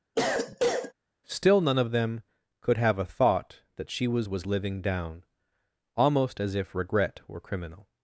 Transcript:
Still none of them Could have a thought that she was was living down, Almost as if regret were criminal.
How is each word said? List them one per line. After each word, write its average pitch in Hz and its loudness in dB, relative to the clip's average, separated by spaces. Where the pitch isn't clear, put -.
Still 190 4
none 135 2
of 120 0
them 113 -2
Could 120 2
have 110 2
a 95 -2
thought - 0
that - -10
she - -4
was 120 -2
was 95 -6
living 98 -2
down, 90 -4
Almost 135 2
as 101 -2
if 98 -4
regret 92 -2
were 95 -10
criminal. 90 -10